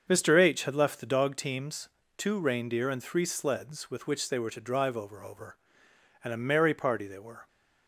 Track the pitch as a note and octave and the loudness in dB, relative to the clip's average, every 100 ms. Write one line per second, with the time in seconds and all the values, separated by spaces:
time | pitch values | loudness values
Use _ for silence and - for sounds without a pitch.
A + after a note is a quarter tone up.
0 | - F3+ - D#3+ F3+ C3+ - C#3 D3 - | 2 2 8 8 8 4 -4 2 2 0
1 | A#2+ C3 C#3 C3+ C#3+ C3 C#3+ - - _ | -2 2 2 -2 -6 -6 -8 -12 -14 _
2 | _ - G3 G#3 D3 A#2+ A#2+ A#2 C3 C3 | _ -6 -4 0 0 0 0 0 0 -4
3 | - F3 F3 - D3+ A2 A2 D3+ - B2+ | -2 -2 -2 -2 -2 -2 -6 -14 -12 -10
4 | - C#3+ - B2+ A2+ G#2+ A2 B2+ C3+ A#2 | -4 -4 -2 -2 -4 -8 -4 0 0 -2
5 | G#2 G2+ G2+ G#2 G2+ - _ _ _ _ | -10 -14 -16 -14 -16 -18 _ _ _ _
6 | _ _ B2 A#2 B2+ D3+ D#3+ D3+ C3+ A2 | _ _ -6 -4 2 4 4 2 0 -2
7 | G2+ G2 A2+ A#2 - _ _ _ | -6 -12 -16 -20 -20 _ _ _